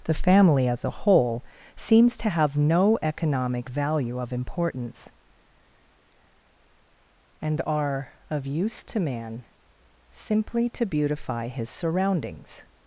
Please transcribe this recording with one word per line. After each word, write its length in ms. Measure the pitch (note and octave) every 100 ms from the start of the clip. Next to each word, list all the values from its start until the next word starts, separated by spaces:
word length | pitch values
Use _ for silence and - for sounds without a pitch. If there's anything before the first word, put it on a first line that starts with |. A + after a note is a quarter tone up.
The 100 | -
family 540 | D#3 - G3 F#3+ C#3 B2+
as 160 | B2
a 60 | B2
whole 540 | - - F3+ A#2+ A#2 - - -
seems 420 | - - A3 A#3+ -
to 120 | A3+
have 280 | E3 D3+ C#3+
no 400 | D3 E3+ G3+ A3
economic 680 | D#3 - D#3 C3+ B2+ B2 B2
value 520 | C3 D3 D#3 A#2+ B2
of 140 | A#2+
importance 800 | B2+ B2+ - E3+ B2+ A#2+ - - _ _ _ _ _ _ _ _ _ _ _ _ _ _ _ _ _ _ _ _ _ _ _
and 200 | D#3 D3+
are 440 | - D3+ C#3+ C3+ C#3 - -
of 160 | D3+
use 380 | C3+ D3 G#3 -
to 160 | - G#3+
man 440 | D#3+ A#2+ A2+ A2+ - _ _ _ _ _ _
simply 580 | - - G#3+ G#3+ A#3 A#3+
to 160 | -
beautify 640 | A3 D3+ D3 D3+ - A#2 A#2
his 220 | B2 A2+
surroundings. 960 | - E3 F3 G3 F#3 A#2 D#2 - - - _